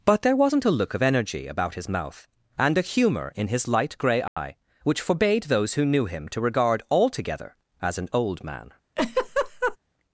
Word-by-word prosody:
But 210 +1 +5
there 255 +1 +5
wasn't 280 0 +4
a 220 - +6
look 165 - -1
of - - -3
energy 125 - +1
about 85 +5 -3
his 90 +1 -9
mouth, 90 -8 -6 0.3
and 145 +6 +3
a - - +6
humour 215 +4 +1
in 105 +1 -2
his 125 +2 -1
light 120 +5 0
grey 125 -3 +2
eye, - - -8 0.3
which 150 +1 +1
forbade 210 +5 +2
those 105 -7 +1
who 145 - +2
knew 140 -2 +3
him 80 -5 -9
to 110 - -5
regard 120 -2 +2
altogether 250 +3 0 0.3
as - - -2
an - - -6
old - - -1
man. - - -11
130 Hz, 185 wpm, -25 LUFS, -, 0.3 s, a